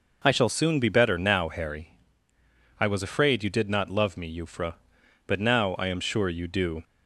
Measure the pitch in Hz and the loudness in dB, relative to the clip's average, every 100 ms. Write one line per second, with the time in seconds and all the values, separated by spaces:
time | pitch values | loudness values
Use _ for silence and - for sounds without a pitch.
0 | _ _ 143 - 113 - 160 151 120 117 | _ _ 2 4 0 2 0 2 4 4
1 | 117 87 98 98 80 - 80 76 80 _ | 4 4 2 2 0 -6 -6 -8 -14 _
2 | _ _ _ _ _ _ _ _ 107 101 | _ _ _ _ _ _ _ _ -2 -2
3 | 95 - 147 120 104 113 101 104 95 98 | -4 0 2 2 -2 -2 0 -2 -2 -2
4 | 104 - 82 85 80 - 85 - _ _ | -2 -4 -10 -10 -10 -6 -8 -8 _ _
5 | _ _ - 95 110 123 98 90 92 90 | _ _ -4 0 2 2 2 -2 -4 -4
6 | - 117 95 85 87 95 87 80 - _ | -4 -2 -2 -2 -4 -2 -2 -4 -12 _